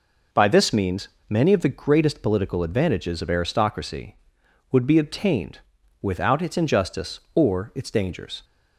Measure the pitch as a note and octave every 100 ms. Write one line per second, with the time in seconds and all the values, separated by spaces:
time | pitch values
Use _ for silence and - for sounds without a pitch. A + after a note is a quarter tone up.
0 | _ _ _ - G#2 F3+ - A2 F#2 F#2+
1 | - _ _ G#2+ D#3 G3+ D3+ - - D3
2 | D3+ - A#2 G#2 F#2+ F2+ E2+ G2+ E3+ F#2+
3 | F2 E2+ E2 F2 E2+ - G#2+ - D2+ C#2+
4 | B1 _ _ _ _ _ _ C3 B2+ D#3+
5 | D3+ - G3+ B2+ D2+ - _ _ _ _
6 | G2 F2+ F#2 D3 F3 - D#3+ A2 F2+ -
7 | - - _ - C3+ F2+ G#2+ C#3 - A2
8 | F#2+ - - - _ _ _